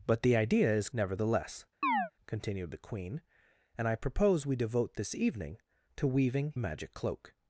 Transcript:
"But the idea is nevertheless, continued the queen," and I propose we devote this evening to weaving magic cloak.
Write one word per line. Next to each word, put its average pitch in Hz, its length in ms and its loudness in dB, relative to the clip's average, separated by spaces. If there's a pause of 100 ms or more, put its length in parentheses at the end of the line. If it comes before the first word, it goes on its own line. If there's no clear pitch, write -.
"But 117 160 2
the 123 120 6
idea 117 380 4
is 107 200 0
nevertheless, 107 720 0 (640)
continued 98 460 -4
the - 40 -10
queen," 101 460 -8 (560)
and 113 80 0
I 113 80 2
propose 170 500 2
we 135 120 0
devote 120 380 0
this - 200 -6
evening 110 440 -2 (360)
to 139 140 0
weaving 135 500 0
magic 80 340 -6
cloak. - 440 -6 (140)